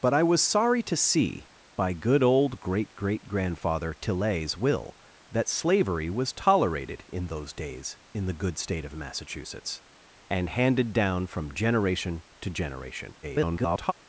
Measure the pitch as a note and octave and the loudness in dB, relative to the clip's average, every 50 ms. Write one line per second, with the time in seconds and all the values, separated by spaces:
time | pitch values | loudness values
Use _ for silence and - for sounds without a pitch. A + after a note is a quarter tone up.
0 | - - - D3+ E3+ E3 F3 E3 - - - G#3 A3+ A#3+ B3 A#3+ A3 - F3+ - | 4 4 4 4 4 4 4 4 2 2 2 4 4 4 2 2 2 0 0 0
1 | - - - E3 A#2 D#2 - - - - - - - - - - F#2+ F#2 F2+ E2 | 2 2 4 2 2 2 -2 -8 -12 -16 -20 -20 -20 -10 -4 -2 0 0 -2 0
2 | D#2+ A2+ C3 C#3+ C3 B2 B2+ C3+ C#3+ C3+ B2+ - - F#2 F#2 G#2 A2 - - - | 2 4 4 6 6 6 6 6 4 2 -2 -4 -2 0 0 0 -2 -2 -6 -4
3 | G2+ G2 G#2+ G#2+ - F2 G2 G2 F#2 F2+ E2+ - - F2+ D#2+ D#2+ E2 D#2+ E2 - | -2 -2 -2 -2 -4 -4 -2 0 0 0 -2 -2 -2 -2 -2 0 -2 -4 -6 -4
4 | - A2+ F#2+ F2+ G2+ A2 G2 E2 D#2+ D2+ - F2 A2 C#3 C3 C#2+ A1 - - - | -2 -2 0 0 0 0 0 -2 -2 -4 -4 -2 0 0 0 0 -4 -10 -14 -18
5 | - - - - - - - A#2 A#2 - - - - E3 F#3 G3+ D3+ G2 F2 D#2+ | -20 -20 -20 -20 -20 -4 -2 -2 -2 0 -4 -2 2 2 4 4 4 2 0 0
6 | D#2 E2+ F#2 A#2 C3 - - - - G3 G3 F#3 C3 F2+ D#2+ D2 C2+ B1 - - | -2 -2 -2 -2 -4 -4 -6 0 4 4 4 6 4 2 0 -2 -4 -6 -10 -12
7 | - - - F2+ F2 E2 E2 D#2 D2+ D2 - - D#2+ C#2+ C2 C2 - - - - | -12 -8 -6 -6 -4 -4 -4 -6 -8 -8 -8 -8 -8 -8 -8 -10 -10 -12 -12 -12
8 | - - - G#2+ G2 F#2 F2 D#2 G2 F2+ D#2 - - - F#2 E2 C#2 C#2+ C#2+ D#2 | -20 -10 -6 -4 -4 -4 -2 -2 -2 -2 -2 -4 -4 -4 -4 -4 -4 -8 -8 -10
9 | D2 C2+ - - - - - D#2 C2 - - - - - - - - - - - | -10 -8 -10 -10 -10 -10 -10 -10 -10 -10 -12 -10 -8 -10 -10 -10 -14 -20 -20 -20
10 | - - - - - - - F#2 F2+ E2+ F2 A2+ B2+ C3 B2+ B2 B2 A2+ G2 A2+ | -20 -20 -20 -20 -6 -2 -2 0 0 0 0 2 4 4 4 4 2 2 2 2
11 | G#2 F#2+ F#2 F2+ F#2 - - - D#2 C#2+ - D2 G#2+ A2+ A#2+ A2+ G2+ F#2 F#2 - | 2 2 2 0 -2 -2 -4 -6 -6 -4 -4 -2 0 2 2 4 4 2 0 0
12 | - F#2 E2+ E2 - - - - - G2 E2 - E2+ C#2+ C2+ C2 C2+ C2 - - | -2 -4 -4 -6 -8 -14 -20 -8 -8 -6 -4 -2 -4 -4 -6 -8 -10 -10 -10 -12
13 | - - - - - D2 - - E2+ E2+ E2+ E3+ - - F3 - - - - - | -12 -14 -14 -12 -12 -4 -2 0 0 0 0 0 0 0 0 0 0 -4 -4 -4
14 | - | -8